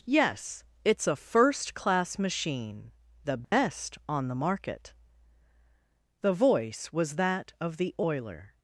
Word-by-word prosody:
"Yes; 300 +5 +2 0.2
it's 215 0 +3
a 170 -4 +2
first 235 - +3
class 185 -3 +1
machine 125 - -3 0.3
the - - -1
best 120 0 0
on 140 -3 -2
the 125 - -4
market." 175 - -3 1.3
The 200 -1 +4
voice 150 - +2
was 160 -3 -1
that 185 0 0
of 165 0 -4
the 180 0 -2
oiler. 115 - -4
170 Hz, 125 wpm, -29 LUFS, 130-190 Hz, 1.3 s, The